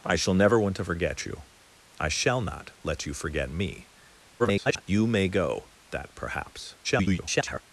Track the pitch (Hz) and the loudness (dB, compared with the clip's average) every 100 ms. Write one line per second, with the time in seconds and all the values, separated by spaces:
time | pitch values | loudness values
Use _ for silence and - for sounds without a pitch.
0 | - 87 - 92 101 113 101 92 87 85 | 0 0 4 6 6 6 4 -2 -4 -2
1 | 78 - - - - - - - - - | -2 -2 -8 -10 -14 -20 -20 -20 -20 -6
2 | 78 - 139 127 98 67 - - 80 73 | -4 0 0 0 -2 -8 -16 -8 -6 -4
3 | 71 71 78 73 65 78 78 - - - | -6 -6 -6 -4 -4 -4 -6 -6 -20 -20
4 | - - - - - 101 - - - 101 | -20 -20 -20 -2 0 2 0 -2 0 2
5 | 113 110 95 95 80 50 - - - 67 | 4 2 2 2 0 -2 -8 -20 -12 -10
6 | 64 - 62 - - - - - - 131 | -10 -10 -8 -8 -8 -14 -16 -10 -2 0
7 | 95 87 - - - - - | 2 0 0 -2 -2 -8 -10